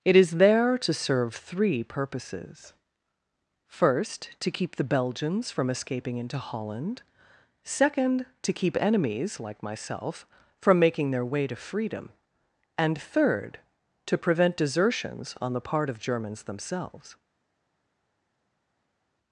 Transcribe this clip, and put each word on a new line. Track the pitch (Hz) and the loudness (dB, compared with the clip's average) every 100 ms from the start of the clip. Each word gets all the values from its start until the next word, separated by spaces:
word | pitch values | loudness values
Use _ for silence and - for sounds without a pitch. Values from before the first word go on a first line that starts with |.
It | 185 | 8
is | 185 175 | 8 8
there | 165 196 220 240 247 | 6 6 6 2 0
to | - | -2
serve | 156 - 131 117 | -2 0 2 0
three | - - 175 214 127 | -4 -10 0 0 0
purposes: | 113 143 139 127 - 95 - - - _ _ _ _ _ _ _ _ _ _ | -2 -6 -6 -6 -10 -12 -12 -18 -20 _ _ _ _ _ _ _ _ _ _
first, | - 151 131 214 - - - | 2 4 4 -2 -10 -16 -6
to | 185 | -6
keep | - 180 - | -4 -6 -4
the | 135 | 0
Belgians | 143 127 117 151 202 240 | 0 0 -4 -4 -4 -4
from | - 127 | -2 -2
escaping | 127 - 127 123 120 | -2 -6 -6 -6 -8
into | 123 139 | -6 -8
Holland; | - 117 107 107 170 254 _ _ _ _ _ _ | -8 -8 -6 -6 -6 -8 _ _ _ _ _ _
second, | - - 285 277 262 254 254 _ | -12 2 2 2 0 -2 -4 _
to | - | -6
keep | 185 180 - | -2 -2 0
enemies, | 196 220 135 107 185 - | 0 2 0 -2 -6 -6
like | 107 107 | -10 -8
myself, | 107 107 - 107 127 - - _ _ _ | -8 -8 -8 -6 -6 -10 -18 _ _ _
from | - 180 | 4 6
making | 165 165 139 | 6 4 0
their | 127 | 0
way | 123 143 | 0 -2
to | 139 | -2
freedom; | 120 - 196 214 104 - _ _ _ _ _ _ - | -6 -6 -4 -4 -6 -12 _ _ _ _ _ _ -2
and, | 160 156 | 0 -2
third, | - 302 277 107 110 - _ _ _ _ - | -2 2 2 2 -4 -16 _ _ _ _ -4
to | 180 | 0
prevent | - 165 175 175 | 2 4 4 4
desertions | 151 143 208 233 - 120 - - | 0 2 2 0 -6 -10 -12 -6
on | 127 | -4
the | 123 | -4
part | - 156 147 | -2 -2 -2
of | 110 | -4
Germans | - 120 107 107 | -4 -2 -4 -8
themselves. | - 101 - 180 147 147 - - _ _ _ _ _ _ _ _ _ _ _ _ _ _ _ _ _ _ _ _ _ | -10 -12 -8 -6 -8 -12 -20 -20 _ _ _ _ _ _ _ _ _ _ _ _ _ _ _ _ _ _ _ _ _